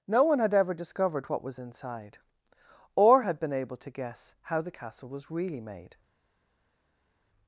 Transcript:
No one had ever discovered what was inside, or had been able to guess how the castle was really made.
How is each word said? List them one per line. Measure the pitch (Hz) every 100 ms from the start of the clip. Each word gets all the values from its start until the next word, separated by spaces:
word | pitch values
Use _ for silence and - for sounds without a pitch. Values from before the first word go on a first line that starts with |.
| -
No | 220
one | 311 285
had | 220
ever | 202 180
discovered | 165 170 - 190 151
what | - 151
was | 131 127
inside, | 123 - 127 117 104 - _ _ _ _ - - _ -
or | 214 262
had | 214 156
been | 151
able | 135 127 127
to | 143
guess | 123 123 117 - _
how | - 165
the | 165
castle | - 117 - 123
was | 139 139
really | 165 185 139
made. | 110 95 85 - _ _ _ _ _ _ _ _ _ _ _ _ _ _